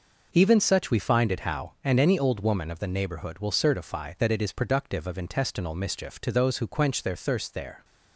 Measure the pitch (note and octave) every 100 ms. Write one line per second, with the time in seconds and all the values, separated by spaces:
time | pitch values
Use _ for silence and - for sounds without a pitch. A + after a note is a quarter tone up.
0 | _ _ _ E3+ F#3+ A3+ - F#3+ - A2
1 | - A#2 A2+ F#2 - D#2+ - _ C#3 B2+
2 | D#3 F#3+ C3+ G#2+ G#2 G2+ D#2+ E2 F#2+ F#2
3 | G2 D#2+ F2 D#2+ G#2 - D#3 G2+ - D2+
4 | D2+ - A2+ G#2+ G#2 - A2+ C3+ - F2
5 | E2+ F2 F2 - C3+ - E2+ D#2+ F#2+ -
6 | - - - A2+ C3 - A2+ - D3 -
7 | - F2+ - A#2 - - C2 - _ _
8 | _